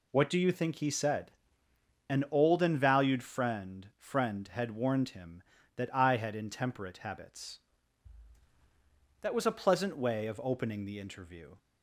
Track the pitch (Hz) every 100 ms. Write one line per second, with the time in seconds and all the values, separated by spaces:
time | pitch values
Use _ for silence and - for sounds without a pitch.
0 | _ 135 147 180 180 180 165 147 147 -
1 | 147 117 87 _ _ _ _ _ _ _
2 | - 139 139 147 156 170 175 151 139 135
3 | 139 131 - - 120 110 95 95 98 _
4 | - 139 120 101 98 120 120 107 131 135
5 | 127 95 87 85 _ _ _ - 123 131
6 | 131 123 110 107 107 - 127 - 92 -
7 | 110 92 85 - - - _ _ _ _
8 | - - - - _ _ _ _ _ _
9 | _ _ 214 233 226 220 196 175 196 147
10 | 123 110 110 104 131 127 113 104 101 101
11 | 98 - 87 87 73 82 _ _